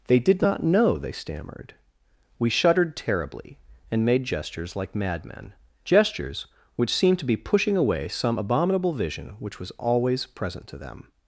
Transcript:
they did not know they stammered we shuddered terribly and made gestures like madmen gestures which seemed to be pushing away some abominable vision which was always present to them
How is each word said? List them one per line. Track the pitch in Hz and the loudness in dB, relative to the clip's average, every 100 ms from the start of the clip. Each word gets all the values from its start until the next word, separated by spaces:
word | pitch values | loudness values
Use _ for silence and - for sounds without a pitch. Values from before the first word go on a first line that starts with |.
| - | 4
they | 127 | 4
did | 127 185 | 4 4
not | 202 - | 2 2
know | 165 190 226 80 | 2 4 4 2
they | 67 | -4
stammered | - - 76 76 - - - _ _ _ _ _ _ | -8 -8 -8 -10 -14 -16 -20 _ _ _ _ _ _
we | 117 | 0
shuddered | - 175 170 170 | 4 4 4 0
terribly | - - 95 73 62 - - - - - | -2 -2 -2 -2 -10 -14 -20 -20 -20 -4
and | 113 | 0
made | 113 127 | 4 2
gestures | 123 85 - - 87 | 2 -4 -4 -8 -8
like | 98 98 | -6 -6
madmen | 104 98 82 - - - - _ _ | -4 -2 -4 -8 -14 -16 -20 _ _
gestures | - 185 214 - 69 - - _ _ | 2 4 4 -4 -8 -8 -14 _ _
which | - 120 | -2 -2
seemed | - 185 185 | 2 4 4
to | |
be | 123 110 | 2 -2
pushing | - 202 208 196 | 2 0 2 2
away | 123 80 64 | 2 2 -2
some | - 120 110 | -2 0 0
abominable | 101 123 175 190 180 | 0 0 2 0 0
vision | 143 82 - 78 101 | -2 -4 -4 -12 -10
which | 107 - | -12 -10
was | 90 | -12
always | - 117 120 127 131 - | -6 0 2 2 -2 -4
present | - 92 - - | -6 -8 -8 -14
to | 71 | -14
them | 69 62 - _ | -14 -14 -20 _